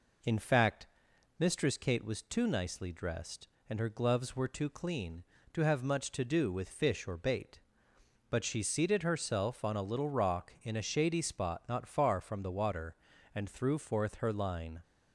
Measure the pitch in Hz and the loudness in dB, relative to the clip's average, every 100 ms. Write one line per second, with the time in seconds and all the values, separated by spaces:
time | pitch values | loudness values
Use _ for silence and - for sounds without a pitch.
0 | _ _ - 110 - 127 110 - - _ | _ _ 0 0 4 6 6 2 -20 _
1 | _ _ _ - 175 - 147 - - 120 | _ _ _ 0 0 2 0 0 0 0
2 | 107 107 - - 240 120 90 - 92 85 | 0 -6 -2 0 2 2 0 -4 -6 -4
3 | 87 82 82 - - _ - 107 113 107 | -4 -4 -8 -14 -18 _ -6 -2 -2 0
4 | 120 123 127 127 127 - 147 - 175 160 | 2 2 0 -4 -4 -2 -6 -4 -4 -4
5 | 87 82 - - - - 156 143 135 139 | -6 -8 -14 -20 -8 0 2 2 2 0
6 | - - 120 165 123 92 92 - 151 101 | -2 -4 0 2 2 0 -4 0 2 2
7 | - 82 123 113 - - _ _ _ _ | -4 -2 0 -2 -4 -20 _ _ _ _
8 | _ _ _ 120 - 110 98 - 175 208 | _ _ _ -2 0 -2 -2 0 2 2
9 | 170 165 - 107 104 - 107 107 98 120 | 2 -2 0 0 0 -2 -2 -2 -2 -2
10 | 147 135 98 87 - - 113 110 101 147 | 0 2 2 2 -4 -12 -4 -4 0 2
11 | 165 165 - - 90 85 - 123 - - | 2 2 -2 -2 -2 -2 -2 -4 -2 2
12 | 139 95 - 101 95 92 107 87 80 - | 4 4 0 -4 -2 0 0 0 -6 -12
13 | _ - - 104 101 - 127 151 - 110 | _ -20 -10 -6 -6 -2 0 0 0 0
14 | 104 - 117 104 98 87 82 80 - _ | 0 0 -2 0 -2 -2 -6 -10 -16 _
15 | _ | _